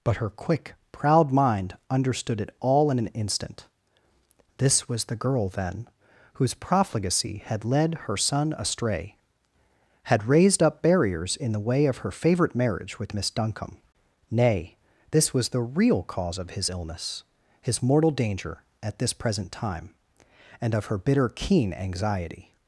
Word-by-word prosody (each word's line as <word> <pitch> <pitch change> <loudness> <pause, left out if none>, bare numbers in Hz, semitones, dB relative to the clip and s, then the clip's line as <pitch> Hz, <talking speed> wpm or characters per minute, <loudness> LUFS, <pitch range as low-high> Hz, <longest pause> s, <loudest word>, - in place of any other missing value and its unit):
But 120 -3 +1
her 115 -2 -3
quick, 150 - -4 0.2
proud 150 0 +5
mind 110 -10 +2
understood 130 -4 -1
it 100 - -8
all 140 +4 +4
in 130 -3 +1
an 110 - -2
instant. 105 -5 -5 0.9
This 135 +1 +4
was 115 -2 -2
the 120 - -6
girl, 125 -3 -1
then, 95 +4 -7 0.5
whose 125 -5 0
profligacy 115 - 0
had 110 -1 -5
led 150 +7 +2
her 110 - -4
son 145 +7 +1
astray; 105 -2 -3 0.9
had 110 -2 +1
raised 175 +6 +7
up 155 -1 +3
barriers 100 - +3
in 125 -7 -4
the 105 - -2
way 125 +7 +2
of 130 -4 0
her - - -6
favourite 165 -3 +2
marriage 120 -6 -2
with 105 -2 -8
Miss 100 -2 -1
Duncombe; 110 -2 -5 0.5
nay, 115 -7 +1 0.4
this 155 0 +5
was 125 -5 +1
the 125 - -2
real 195 - +2
cause 90 -1 -6
of 90 -1 -9
his 95 -3 -2
illness, 85 -2 -7 0.4
his 120 0 -1
mortal 155 +5 +5
danger 110 -10 -4 0.2
at 105 -1 -8
this 125 -3 0
present 105 -6 -4
time, - - -8 0.7
and 115 -1 -2
of 105 -2 -1
her 110 - -3
bitter, 140 +5 +2
keen 150 - +1
anxiety. 95 -1 -5
120 Hz, 155 wpm, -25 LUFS, 100-140 Hz, 0.9 s, raised